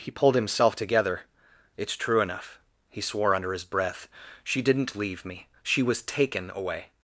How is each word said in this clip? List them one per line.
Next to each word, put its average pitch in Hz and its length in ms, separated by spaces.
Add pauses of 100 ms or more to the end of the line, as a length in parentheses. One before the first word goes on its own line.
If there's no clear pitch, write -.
He - 80
pulled 139 240
himself 113 420
together. 98 500 (520)
"It's - 220
true 113 240
enough." 90 360 (300)
He - 140
swore 104 340
under 92 160
his 90 140
breath. 95 420 (380)
"She 131 160
didn't 131 340
leave 98 300
me. 90 240 (120)
She - 200
was 120 200
taken 101 500
away. 90 400 (160)